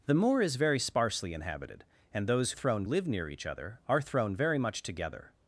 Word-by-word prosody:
"The 145 - +5
moor 245 - +5
is 170 -10 +2
very 145 0 +3
sparsely 100 -7 0
inhabited, 80 -1 -9 0.3
and 105 -1 -3
those 125 0 +3
thrown 110 -8 0
live 185 - 0
near 90 - -2
each 70 - -10
other 115 +5 -8
are 150 - +4
thrown 130 -8 0
very 150 +9 +2
much 110 -7 -1
together. - - -8
125 Hz, 195 wpm, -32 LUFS, 100-150 Hz, 0.3 s, The